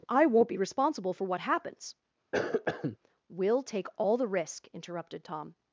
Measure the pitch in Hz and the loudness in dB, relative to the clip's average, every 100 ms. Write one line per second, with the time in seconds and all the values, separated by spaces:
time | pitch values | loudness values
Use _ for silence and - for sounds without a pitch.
0 | - 247 311 226 233 175 190 - 285 294 | 2 4 6 6 4 2 -2 2 0 0
1 | 185 185 190 180 190 339 - - - - | -4 -2 -2 -2 0 -2 -2 -12 -16 -18
2 | _ _ _ - - - - - 135 - | _ _ _ -2 0 -2 -2 -4 -6 -6
3 | _ _ _ 170 196 247 262 208 180 - | _ _ _ -2 2 2 0 -8 -8 -2
4 | 196 240 240 190 156 - - 160 170 175 | 0 2 2 0 -2 -10 -16 -16 -10 -10
5 | 160 165 - 156 156 170 _ | -10 -14 -10 -10 -12 -18 _